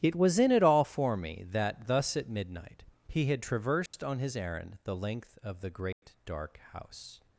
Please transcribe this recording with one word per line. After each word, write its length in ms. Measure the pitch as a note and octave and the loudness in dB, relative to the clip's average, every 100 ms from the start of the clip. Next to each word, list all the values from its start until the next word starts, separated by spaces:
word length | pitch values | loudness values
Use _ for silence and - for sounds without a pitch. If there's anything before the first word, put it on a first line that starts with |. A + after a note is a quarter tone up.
It 140 | E3 | 0
was 240 | E3+ F#3 F3 | 4 4 6
in 120 | C4 | 6
it 120 | B3 | 8
all 200 | E3+ D3+ | 8 6
for 360 | C#3+ - C3 G#2 | 4 0 0 0
me 260 | D#2+ E2+ F#2 | -4 -8 -4
that, 340 | G#2+ G#2 - A2 | 0 0 -2 0
thus, 300 | C3 C#3 D#3 | 0 2 -4
at 140 | B2 | -4
midnight, 540 | G#2+ F2+ F2 - - - _ - | -6 -6 -10 -14 -20 -20 _ -6
he 200 | D#3+ C#3+ | -2 0
had 160 | C#3 | -2
traversed 600 | - A#2 A2+ D#3+ F3+ - | -2 -2 0 -2 -2 -8
on 180 | C#3 C3+ | -6 -4
his 160 | C3+ B2 | -4 -4
errand 420 | F2 E2 E2+ G2 - | -4 -6 -8 -10 -6
the 100 | F#2 | -4
length 420 | G#2 A#2 - - | -4 -6 -10 -12
of 160 | G#2+ F2+ | -12 -8
the 100 | F#2+ | -10
great 440 | E2+ F#2 - - _ | -6 -6 -6 -14 _
dark 340 | - D#2+ D2+ - - | -10 -8 -8 -12 -16
house. 480 | - - - - - _ | -16 -14 -18 -18 -20 _